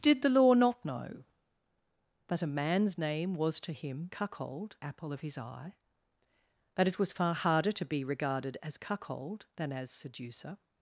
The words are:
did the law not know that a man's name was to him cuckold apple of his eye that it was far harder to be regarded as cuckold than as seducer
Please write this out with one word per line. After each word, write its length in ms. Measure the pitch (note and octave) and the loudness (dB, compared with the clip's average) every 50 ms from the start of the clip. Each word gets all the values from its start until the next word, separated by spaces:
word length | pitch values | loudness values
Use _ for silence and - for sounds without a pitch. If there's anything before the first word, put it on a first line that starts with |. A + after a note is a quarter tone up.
did 220 | - D4 D4 C#4+ - | 6 6 4 6 6
the 60 | C#4 | 6
law 240 | B3+ C4+ C4 B3+ B3 | 8 10 10 10 10
not 300 | A#3+ B3 B3 B3 _ - | 8 6 6 4 _ -6
know 400 | D3+ B2+ B2 B2 - - - C3 _ _ _ _ _ _ _ _ _ _ _ _ _ _ _ _ _ _ _ _ | -6 -6 -6 -6 -8 -10 -14 -16 _ _ _ _ _ _ _ _ _ _ _ _ _ _ _ _ _ _ _ _
that 140 | - F3 E3 | -4 -2 -2
a 60 | F3+ | -2
man's 500 | D3+ C#3+ C#3+ C#3+ D#3 F3 G3 G#3+ G3+ F3 | -2 -2 -2 0 2 2 4 2 2 0
name 380 | - D#3+ D3+ D3+ D#3 E3+ F#3+ F#3 | -2 -2 -2 -2 -2 -2 -2 -2
was 240 | D3+ D#3 D#3+ D#3 - | 0 0 0 0 -2
to 140 | - - D3 | -8 -8 -10
him 360 | - - C#3 C3 C#3+ E3+ F3+ | -8 -8 -8 -8 -8 -10 -10
cuckold 680 | - - G3+ G3 - - C3+ B2+ C3 D3+ G#3 G#3+ - _ | -6 -6 -6 -6 -6 -8 -8 -8 -8 -10 -10 -12 -14 _
apple 320 | - C#3+ C#3 - E3 D3+ | -12 -12 -10 -10 -10 -10
of 80 | C#3+ C3+ | -10 -8
his 160 | - D3+ C#3 | -8 -10 -8
eye 400 | C#3 A2+ A#2+ B2 B2 - F#3 - _ _ _ _ _ _ _ _ _ _ _ _ _ _ _ _ _ _ _ _ | -8 -10 -12 -12 -12 -14 -16 -16 _ _ _ _ _ _ _ _ _ _ _ _ _ _ _ _ _ _ _ _
that 120 | - F#3 F#3 | 2 2 2
it 100 | F3+ - | 2 0
was 140 | G3+ - | -2 -2
far 220 | - - F3 E3+ E3+ | 0 0 0 0 0
harder 380 | - - F3 D#3+ D#3+ D#3+ G3+ | 2 2 4 4 4 2 0
to 140 | G#3 - D3+ | -2 -2 -4
be 160 | C3+ D#3 C#3+ | -4 -4 -4
regarded 540 | C3+ B2+ C#3+ - D3+ C#3 C3+ C3+ C3 C3+ C3 - | -2 -4 -4 -2 -2 -2 -2 -2 -4 -6 -8 -8
as 160 | - D#3 - - | -10 -10 -10 -10
cuckold 680 | - - G#3 - - - C3 B2 C3 D#3 G#3+ G#3+ - _ _ | -6 -6 -6 -6 -6 -8 -8 -8 -6 -8 -10 -12 -14 _ _
than 180 | - D#3+ C#3+ C3+ | -8 -6 -6 -4
as 160 | C3 C3 C3 | -6 -8 -8
seducer 680 | - - - C3+ A#2 - B2 A#2+ A#2+ - - C#3 G3+ _ _ _ _ _ | -10 -12 -12 -14 -12 -12 -12 -10 -12 -12 -12 -14 -14 _ _ _ _ _